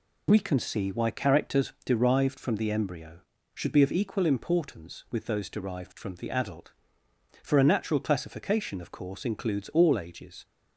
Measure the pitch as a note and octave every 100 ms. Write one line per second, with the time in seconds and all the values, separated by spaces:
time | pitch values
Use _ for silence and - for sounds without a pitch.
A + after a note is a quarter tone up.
0 | _ _ - G#3+ - C3 - A#2 G2 G2+
1 | A#2 - - C#3+ - C#3+ - _ - A#2
2 | B2 C3+ C3+ - - G#2+ A2 G#2+ G2+ E2+
3 | D#2+ E2 _ _ _ - C#3+ D3 C#3 D#3+
4 | G#3 - E3+ C3 - F3 D3 E2+ D#2+ -
5 | _ A#2 - G#2+ G2 G#2+ F#2+ F#2 F2+ -
6 | G2 F2+ - B2+ G2+ E2+ - _ _ _
7 | _ _ _ - - D3 C#3 F#3 - D3
8 | - C3+ - - - G#3+ - F#2 E2+ -
9 | F#2 G2 B2 G#2+ A#2 G2+ - D#3+ F3 A2+
10 | F2 - - - - _ _